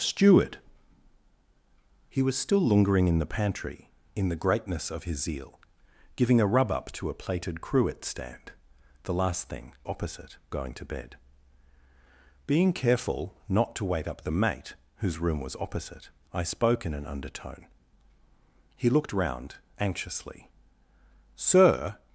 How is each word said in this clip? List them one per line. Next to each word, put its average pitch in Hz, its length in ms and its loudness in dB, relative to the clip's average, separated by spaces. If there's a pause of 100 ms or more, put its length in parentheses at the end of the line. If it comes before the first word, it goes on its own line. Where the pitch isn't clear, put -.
"Steward!" - 560 6 (1500)
He 131 140 0
was 131 120 2
still 202 260 2
lingering 101 460 6
in 82 120 4
the 78 120 -2
pantry 98 600 -4 (240)
in 98 140 0
the 82 120 -4
greatness 92 480 0
of 82 140 -8
his 76 180 -4
zeal, 67 380 -8 (560)
giving 120 260 4
a 104 60 4
rub 113 240 2
up 65 220 -4
to - 160 -6
a 73 40 -4
plated 90 480 -6
cruet 120 420 0
stand - 480 -12 (520)
the 92 100 -4
last 90 340 -2
thing 62 360 -12
opposite - 540 -10 (120)
going 65 240 -6
to - 100 -12
bed. 65 320 -10 (1300)
Being 175 240 4
careful 92 680 0 (100)
not 98 280 0
to - 80 -4
wake 85 240 -2
up 85 140 -10
the 80 100 -4
mate, 85 420 -2 (240)
whose 85 200 -2
room 80 220 0
was 67 160 -8
opposite, - 540 -8 (220)
I 90 100 -4
spoke 117 440 0
in 80 80 -4
an 73 120 -8
undertone. 69 600 -10 (1080)
He 123 140 0
looked 147 220 0
round 69 440 -4 (220)
anxiously. - 720 -6 (840)
"Sir!" 104 640 4 (160)